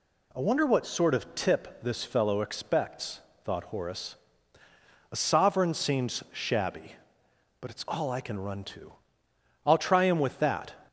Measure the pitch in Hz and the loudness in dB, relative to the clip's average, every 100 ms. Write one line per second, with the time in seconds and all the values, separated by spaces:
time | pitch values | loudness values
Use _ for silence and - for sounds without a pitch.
0 | _ _ _ 127 151 277 302 202 - - | _ _ _ -4 0 2 4 2 2 2
1 | 170 127 - - - 147 - - 120 113 | 4 2 -2 -2 2 2 0 -6 -6 -4
2 | - 123 107 101 104 - - 160 117 - | 0 2 2 2 -2 -8 0 0 0 -8
3 | - - - _ - 90 - 104 87 95 | -12 -12 -20 _ -4 -4 -4 -6 -6 -8
4 | - - _ _ _ _ - _ _ - | -12 -16 _ _ _ _ -20 _ _ -20
5 | _ 110 - 156 196 190 175 156 - 135 | _ -6 2 4 4 4 0 0 0 0
6 | 123 - - - - 117 92 82 80 - | 0 -4 -10 -10 -2 0 0 -6 -18 -20
7 | _ _ _ _ _ _ 123 - - 160 | _ _ _ _ _ _ -14 -12 -8 -4
8 | 147 123 127 101 101 98 98 85 76 - | -2 -4 -6 -6 -6 -6 -10 -14 -18 -20
9 | _ _ _ _ _ _ 143 160 - 185 | _ _ _ _ _ _ 4 4 6 4
10 | 185 170 135 - 147 87 - - - | 6 4 2 2 0 0 -8 -18 -20